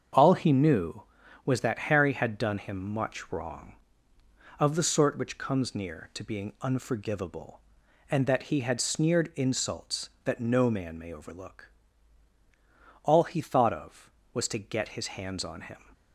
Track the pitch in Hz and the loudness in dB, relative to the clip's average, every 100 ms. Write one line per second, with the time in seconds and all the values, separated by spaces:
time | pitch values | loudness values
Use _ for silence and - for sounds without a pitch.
0 | _ - 151 185 170 131 156 117 82 95 | _ 8 8 8 4 6 6 4 0 -8
1 | - _ - - - 123 117 107 - 151 | -20 _ -20 -8 -2 0 0 -4 2 4
2 | 143 127 117 104 110 101 - 95 98 107 | 4 2 -4 -2 -4 -4 -6 -8 -6 -4
3 | 107 - - 87 80 73 - - _ _ | -6 -8 -8 -8 -8 -12 -18 -20 _ _
4 | _ _ _ _ - - 147 156 160 - | _ _ _ _ -20 0 0 2 0 4
5 | 147 143 123 - - 135 120 107 92 82 | 2 2 -8 -8 -2 -2 0 -4 -8 -10
6 | - - 107 104 101 _ 135 127 - 117 | -14 -14 -8 -6 -8 _ -2 -2 -2 -4
7 | 107 101 90 80 - - _ _ _ _ | -4 -4 -6 -8 -14 -20 _ _ _ _
8 | _ 143 127 131 - 151 120 120 - - | _ 0 2 0 0 -4 -2 -2 -2 0
9 | 160 170 156 - 131 123 - 85 _ - | 2 2 0 -2 -2 0 -4 -8 _ -10
10 | - _ - 123 117 123 123 104 85 82 | -10 _ -6 -4 2 4 4 0 -6 -12
11 | 82 78 76 87 92 - - _ _ _ | -12 -14 -14 -16 -16 -18 -20 _ _ _
12 | _ _ _ _ _ _ _ _ - _ | _ _ _ _ _ _ _ _ -20 _
13 | - 160 156 160 - 135 113 80 - - | 4 4 4 -4 0 4 4 0 -12 -20
14 | - _ _ 123 - 113 101 113 104 - | -20 _ _ -6 -4 -6 -6 -6 -6 -8
15 | - - 95 92 90 82 - - - _ | -10 -10 -8 -8 -8 -12 -14 -18 -20 _
16 | _ | _